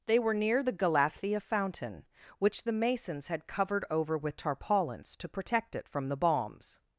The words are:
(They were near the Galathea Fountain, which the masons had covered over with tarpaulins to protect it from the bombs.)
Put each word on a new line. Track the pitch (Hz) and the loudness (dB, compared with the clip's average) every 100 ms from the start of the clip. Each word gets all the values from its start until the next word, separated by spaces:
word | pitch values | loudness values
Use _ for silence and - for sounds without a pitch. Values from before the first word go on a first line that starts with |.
| - | 4
(They | 226 | 4
were | 220 | 4
near | 214 214 240 | 2 2 2
the | 254 | 0
Galathea | 185 180 151 147 - 202 208 | 2 4 6 4 2 -2 -2
Fountain, | - 208 196 - 120 95 - _ - - | 0 -2 -2 -4 -8 -8 -16 _ -20 0
which | 202 - | 0 2
the | 233 | -2
masons | 220 233 254 - 147 - | 0 0 0 -2 -4 -4
had | 160 | -6
covered | - - 190 202 - | -6 -2 0 0 0
over | 160 156 156 | 0 0 -2
with | 147 | -2
tarpaulins | - 160 139 - 208 156 95 - - | -2 -4 -4 2 2 2 -4 -8 -8
to | 165 | -6
protect | - - 233 - 120 | -6 -2 -2 -2 -10
it | - | -6
from | 143 135 | -6 -4
the | 143 | 0
bombs.) | 170 147 110 - - - _ | 2 2 -2 -8 -12 -12 _